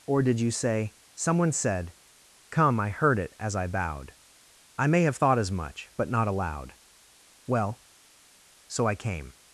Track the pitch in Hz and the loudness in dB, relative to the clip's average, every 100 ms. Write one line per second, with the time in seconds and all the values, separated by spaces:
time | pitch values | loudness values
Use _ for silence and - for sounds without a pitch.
0 | - 139 127 117 117 113 123 110 107 - | 2 2 4 2 0 0 0 0 -2 -8
1 | - - 165 170 170 143 120 92 87 - | -20 -6 0 2 2 2 0 -2 -6 -12
2 | - _ - - _ 160 151 113 104 - | -20 _ -20 -20 _ 2 4 4 0 0
3 | 151 113 87 - 107 98 92 95 85 73 | 2 2 -2 -6 -4 -2 -2 -2 -4 -6
4 | 67 - - - - - - - 139 170 | -12 -20 -20 -20 -20 -20 -14 -2 2 4
5 | 165 127 139 123 95 95 73 - - - | 2 2 2 2 0 -4 -6 -12 -14 -6
6 | 104 117 107 98 87 73 64 - - _ | -2 0 0 -2 -4 -6 -12 -18 -20 _
7 | _ _ - - - 123 101 117 _ _ | _ _ -20 -18 -4 -2 -2 -6 _ _
8 | _ _ _ _ _ _ _ - 113 104 | _ _ _ _ _ _ _ -2 0 0
9 | 113 85 64 - _ | -6 -6 -10 -18 _